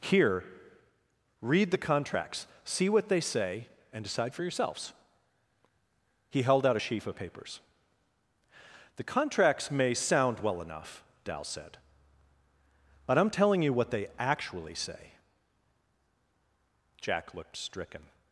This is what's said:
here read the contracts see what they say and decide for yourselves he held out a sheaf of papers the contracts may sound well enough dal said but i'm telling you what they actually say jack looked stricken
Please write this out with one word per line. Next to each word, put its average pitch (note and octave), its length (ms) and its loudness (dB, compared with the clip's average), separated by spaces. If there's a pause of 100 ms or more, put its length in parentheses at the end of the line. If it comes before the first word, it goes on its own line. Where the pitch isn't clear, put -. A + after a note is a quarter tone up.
here A2+ 420 4 (960)
read E3+ 300 2
the F#3 60 2
contracts C#3+ 720 -2 (180)
see - 240 0
what G#3 180 4
they F#3 140 2
say G#2+ 460 -4 (260)
and A2 100 -8
decide A#2+ 300 -4
for - 80 -8
yourselves - 520 -6 (1400)
he C#3 120 0
held C3+ 240 4
out B2 120 4
a G#2+ 40 0
sheaf G#2 260 -4
of F#2+ 120 -6
papers - 460 -12 (1400)
the - 60 -8
contracts G3+ 680 2
may C3 240 2
sound B2+ 440 2
well F#2+ 220 -2
enough D#2+ 420 -12 (200)
dal D#2 200 -6
said - 340 -12 (1300)
but C3 100 4
i'm G#3 140 4
telling G3 320 4
you C#3 100 4
what A#2+ 160 2
they G#2 180 -2 (120)
actually F#2 560 -4
say - 380 -10 (1900)
jack E2+ 320 -4
looked - 240 -12
stricken - 520 -12 (220)